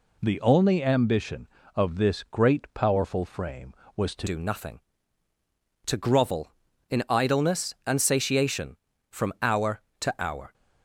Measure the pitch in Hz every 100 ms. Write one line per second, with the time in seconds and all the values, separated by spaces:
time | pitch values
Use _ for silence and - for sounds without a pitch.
0 | _ _ 110 95 113 156 196 185 135 131
1 | 113 110 - - - _ - - 98 85
2 | 104 90 - - 117 147 - - 110 98
3 | 95 95 87 - 85 65 65 - - -
4 | 95 - - 82 87 104 76 58 _ _
5 | _ _ _ _ _ _ _ _ - 113
6 | 120 131 123 85 76 _ _ _ _ 123
7 | - 117 127 139 156 180 - - - 139
8 | - 135 - 135 135 - 69 - _ _
9 | _ - 101 - 117 107 107 107 _ _
10 | - - 87 71 67 _ _ _